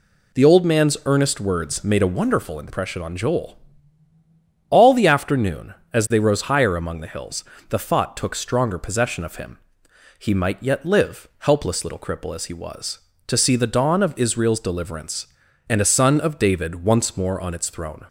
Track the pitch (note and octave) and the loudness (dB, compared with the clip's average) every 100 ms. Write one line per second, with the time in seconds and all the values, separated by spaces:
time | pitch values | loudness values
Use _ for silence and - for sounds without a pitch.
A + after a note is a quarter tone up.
0 | _ _ _ A#2+ C#3 F3+ F3 D#3 D3+ C#3+ | _ _ _ 4 6 8 6 2 2 0
1 | C#3 C#3 C#3 - G2 F2 D#2+ - G2+ G#2 | 0 2 2 -2 -2 -2 -4 -6 0 2
2 | F#2+ F#2+ A#3 A3 - D2+ C#2+ - F#2 F#2 | 2 0 0 0 -2 -12 -8 -8 -6 -8
3 | E2 F2+ A2+ E3+ - - - _ _ _ | -8 -4 -2 -2 -6 -20 -20 _ _ _
4 | _ _ _ _ _ _ _ E3+ B3 B3+ | _ _ _ _ _ _ _ 8 8 8
5 | F#3 C#3+ - C#3 G2+ C#2+ G#1+ - _ A#2 | 4 2 0 0 0 -4 -12 -20 _ -2
6 | G#2+ A2 G#2+ G2+ - C#3+ A#2 E2+ E2 E2 | 2 2 4 2 0 2 2 0 -4 -8
7 | D#2+ D2 A1 - - - - A2 - D#3+ | -10 -12 -10 -14 -14 -20 -6 -6 0 -2
8 | - - G2+ - - B2 B2 F2 - G2 | -2 -6 -8 -6 -4 -2 -2 -4 -6 -2
9 | A#2+ - E2 - A#1+ A#1+ _ _ _ _ | -2 -4 -8 -10 -16 -18 _ _ _ _
10 | - _ - G2 F2+ G2 B2+ C3+ D#3+ G3+ | -20 _ -2 0 0 -4 -4 -4 2 2
11 | E2 - - _ - D3 F#2 - E2 D2+ | 2 -6 -20 _ 0 2 0 -6 -8 -10
12 | - E2 E2 E2 - E2+ E2+ - - - | -8 -8 -8 -10 -10 -10 -12 -10 -10 -12
13 | _ _ - A#2+ - B2 A#2+ B2 C#3+ F3+ | _ _ -4 0 2 2 2 0 2 2
14 | F#3+ C#3 A#2 A#2 A2+ A2 F#2+ F2 E2+ D#2+ | 0 0 -2 0 0 0 -2 -6 -6 -10
15 | D#2+ - - _ _ _ - A2 G2+ - | -10 -12 -12 _ _ _ -4 0 2 4
16 | C3 D3 D#3+ D3+ G2+ F2+ E2+ E2+ F2+ A2+ | 4 4 0 0 0 2 -4 -4 2 2
17 | - - F#2 F#2+ F2+ E2+ - - D#2+ D2 | 0 -4 -4 -4 -6 -8 -10 -8 -10 -12
18 | - | -18